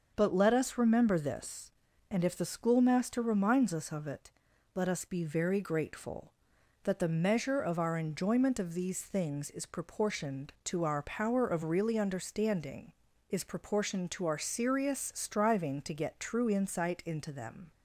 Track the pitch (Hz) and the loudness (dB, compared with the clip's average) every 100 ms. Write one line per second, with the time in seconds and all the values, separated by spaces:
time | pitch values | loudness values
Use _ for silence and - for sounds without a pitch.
0 | _ - 208 185 202 240 262 - 233 226 | _ 2 2 6 6 6 2 2 4 6
1 | 233 175 143 - - - - _ _ _ | 6 4 0 -4 -10 -14 -16 _ _ _
2 | _ 202 175 - 175 - 226 240 247 254 | _ 0 0 0 -6 -2 2 6 6 4
3 | 240 247 233 208 196 262 226 160 - 151 | 2 -2 0 2 4 4 4 0 -4 -8
4 | 151 131 - _ _ _ _ - 185 175 | -6 -10 -14 _ _ _ _ -2 -2 -2
5 | - 180 160 160 170 196 190 160 151 - | -4 -4 -2 0 2 0 0 -2 -2 -8
6 | - - - _ _ _ _ _ - 190 | -10 -10 -12 _ _ _ _ _ -4 0
7 | 170 165 180 233 - 277 - 170 165 165 | 0 2 2 2 0 0 0 0 0 -2
8 | 160 151 185 247 269 247 175 170 185 180 | -4 -2 2 4 2 0 -4 -4 -4 -6
9 | - 196 165 143 165 165 - - - - | -4 -2 -2 -4 -6 -10 -10 -10 -10 -2
10 | 214 - 143 135 143 - - 180 160 147 | -2 -2 -6 -8 -10 -12 -6 0 0 0
11 | - - 214 247 240 165 160 170 220 220 | -4 -4 0 2 2 0 0 0 2 0
12 | 202 185 - - 220 190 139 - - _ | 0 -2 -6 -2 0 0 -4 -12 -16 _
13 | _ _ _ 185 - 175 - 208 202 196 | _ _ _ -6 -4 -10 -2 -2 0 -4
14 | 180 - 170 151 - - 240 269 277 269 | -4 -2 -2 0 -4 -2 0 2 0 -2
15 | - - - 208 214 220 156 135 - 151 | -6 -8 -4 0 2 2 0 -4 -6 -4
16 | 151 _ - 233 240 196 196 - 175 175 | -6 _ -4 0 2 2 0 -2 -2 -4
17 | - 156 156 139 113 - 180 _ | -6 -6 -6 -10 -10 -12 -20 _